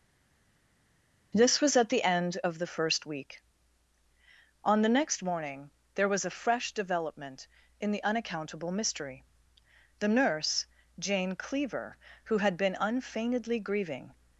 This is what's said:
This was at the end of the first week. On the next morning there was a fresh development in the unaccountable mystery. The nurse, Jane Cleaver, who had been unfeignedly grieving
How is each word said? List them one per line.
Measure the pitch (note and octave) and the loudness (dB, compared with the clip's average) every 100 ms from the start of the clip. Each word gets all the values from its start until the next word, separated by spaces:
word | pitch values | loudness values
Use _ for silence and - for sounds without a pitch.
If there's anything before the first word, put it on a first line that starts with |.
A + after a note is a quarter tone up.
| _ _ _ _ _ _ _ _ _ _ _ _ _ G3+ | _ _ _ _ _ _ _ _ _ _ _ _ _ 4
This | B3 - | 6 6
was | D4 B3+ | 4 4
at | A3+ | 4
the | B3 | 2
end | F#3 F3 F3 F3+ | 2 2 0 -2
of | F3+ D#3+ | -2 -2
the | E3+ | -6
first | - D#3+ - | -2 0 -2
week. | D3 D3 C3+ - _ _ _ _ _ _ _ _ _ - _ _ | -4 -10 -10 -20 _ _ _ _ _ _ _ _ _ -20 _ _
On | - G#3+ | 2 4
the | A3 | 6
next | B3 D#4 - | 4 2 -2
morning | F3+ E3+ D3 C#3 C#3+ _ _ | -2 -2 -4 -8 -16 _ _
there | - G3 | 0 2
was | G3 | 2
a | F3+ - | -2 -2
fresh | A#3 A#3+ - | 0 0 -2
development | - F#3 F3 D#3+ - C#3 C3+ - - _ _ | -6 -2 -2 -2 -8 -12 -14 -20 -20 _ _
in | G#3 | -4
the | G#3 | 0
unaccountable | G3+ A3+ - E3 D#3 D#3+ E3+ | 0 -2 -2 -6 -6 -8 -4
mystery. | F#3+ A3 - C#3+ C3 _ _ _ _ _ - _ _ | -2 -4 -4 -10 -12 _ _ _ _ _ -20 _ _
The | G#3 | 2
nurse, | A#3 C4 D#3 - - - _ _ - | 4 4 2 -2 -4 -6 _ _ -10
Jane | E3+ G3 F#3 F#3 | -2 0 0 -4
Cleaver, | - C#4 C#4 C3+ G#2 - - - | -4 -2 -2 -4 -8 -14 -20 -20
who | - A3 | -2 2
had | G3+ E3+ | 2 2
been | F#3+ F3 | 0 2
unfeignedly | G3+ B3+ - A3 A#3 B3 A3+ A#3 | 0 0 -4 -4 0 -2 0 -4
grieving | G3+ G#3 F3 B2+ A#2 - _ | 0 -2 -2 -6 -10 -20 _